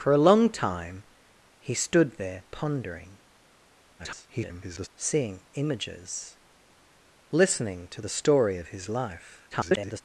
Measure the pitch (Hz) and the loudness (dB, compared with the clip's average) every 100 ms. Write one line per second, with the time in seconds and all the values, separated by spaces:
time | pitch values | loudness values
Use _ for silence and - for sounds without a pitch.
0 | 139 143 160 214 233 - 104 87 87 95 | 4 6 8 8 6 2 -2 -2 -8 -14
1 | - _ _ _ _ _ - 120 - 175 | -18 _ _ _ _ _ -6 -4 2 4
2 | 151 - 95 92 - - 151 143 98 85 | 2 0 -8 -8 -14 -6 -4 -4 -6 -12
3 | 87 98 _ _ _ _ _ _ _ _ | -16 -20 _ _ _ _ _ _ _ _
4 | 82 - - 120 95 90 92 87 92 - | -14 -14 -10 -8 -8 -10 -12 -10 -12 -8
5 | - 156 117 92 _ - 151 120 - 85 | -2 -2 -2 -8 _ -6 -4 -4 -6 -12
6 | 92 - - - _ _ _ _ _ _ | -12 -12 -14 -20 _ _ _ _ _ _
7 | _ _ _ 151 185 - 113 90 87 - | _ _ _ 4 4 4 -4 -6 -12 -12
8 | 104 - - 143 107 90 85 101 90 117 | -8 0 4 6 4 0 -8 -12 -6 -4
9 | 120 82 - - _ - 98 185 98 - | -4 -8 -18 -20 _ -6 0 0 -2 -8